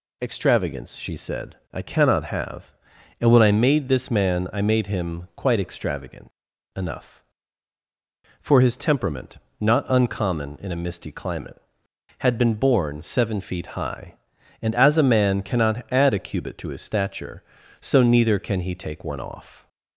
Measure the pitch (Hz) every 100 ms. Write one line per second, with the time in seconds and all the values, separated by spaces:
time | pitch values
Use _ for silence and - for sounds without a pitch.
0 | _ _ 123 - 143 117 90 67 58 -
1 | - 80 - 64 55 - _ - - 156
2 | 143 90 76 92 - - - _ _ _
3 | _ _ 117 120 107 104 127 151 131 131
4 | - 110 95 90 90 104 104 110 98 98
5 | 85 82 87 - 135 113 90 - 92 71
6 | 67 50 - _ _ _ _ - 90 64
7 | - _ _ _ _ _ _ _ _ _
8 | _ _ _ _ - 135 127 - - 139
9 | 87 67 - - _ _ 107 120 - 127
10 | 123 - 101 80 71 71 98 85 87 -
11 | 78 - 95 82 - - _ _ _ _
12 | _ _ 131 117 120 107 135 113 76 73
13 | - - 113 104 - 87 - - 71 -
14 | 90 _ _ _ _ _ 110 110 139 156
15 | 139 113 101 98 - 120 110 110 - 127
16 | 139 104 - 127 - - 82 69 - 107
17 | 98 - 71 - _ _ - _ - 135
18 | 123 120 110 101 - 95 90 87 80 78
19 | 78 69 50 50 - - _ _ _